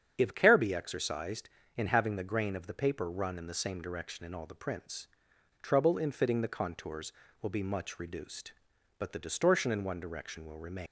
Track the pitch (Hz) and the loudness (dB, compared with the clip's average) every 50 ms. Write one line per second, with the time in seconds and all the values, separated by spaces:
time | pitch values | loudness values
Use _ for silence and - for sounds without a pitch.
0 | _ _ _ - 127 104 - - - 208 233 135 120 101 90 85 - - - - | _ _ _ 2 2 2 2 8 10 10 10 10 8 2 0 -2 -4 -6 -6 -6
1 | - - 78 73 80 90 110 - - - _ _ _ _ _ - 110 92 120 117 | -4 -4 -4 -4 -4 -6 -8 -8 -10 -16 _ _ _ _ _ -2 0 4 4 4
2 | 107 110 104 98 92 92 104 113 107 101 95 92 85 90 90 - 139 139 139 - | 4 4 -2 -4 -4 -2 0 0 0 0 -2 -4 -6 -8 -6 0 0 0 0 0
3 | 92 85 87 95 98 92 90 87 85 85 85 - - 101 92 90 85 90 87 87 | -4 -4 -2 -2 -2 -2 -2 -6 -8 -6 -6 -4 -4 -4 -4 -4 -6 -6 -6 -6
4 | 82 - - - 87 85 92 85 80 - - _ - 143 120 90 - - - - | -6 -8 -10 -12 -10 -8 -8 -8 -8 -10 -14 _ -4 -4 -4 -4 -8 -12 -12 -12
5 | - _ _ _ _ _ _ _ _ _ _ _ - - 151 139 135 165 170 - | -14 _ _ _ _ _ _ _ _ _ _ _ -2 4 4 6 6 4 2 2
6 | 160 147 131 - 135 120 117 117 113 110 - - 95 85 87 - - 82 78 78 | -2 -4 2 2 2 4 4 2 0 -2 0 -2 -2 -2 -2 -8 -8 -8 -8 -8
7 | 80 - _ - - - _ _ - 104 92 107 98 98 101 92 85 - - - | -8 -10 _ -16 -20 -20 _ _ -6 -4 -2 -2 -2 0 -2 -2 -4 -6 -8 -10
8 | 85 85 90 82 76 - - - - - - _ _ _ _ _ _ _ _ _ | -8 -8 -6 -10 -8 -10 -14 -14 -14 -16 -20 _ _ _ _ _ _ _ _ _
9 | 101 - - 85 78 82 - - - 175 185 - - 127 110 104 98 95 90 87 | -8 -6 -6 -8 -6 -6 -2 4 6 6 6 6 4 0 0 0 -2 -4 -4 -4
10 | 87 85 82 76 - - - 85 80 78 78 78 80 85 92 95 90 - | -6 -6 -8 -8 -8 -10 -12 -12 -12 -12 -12 -10 -10 -8 -8 -10 -10 -10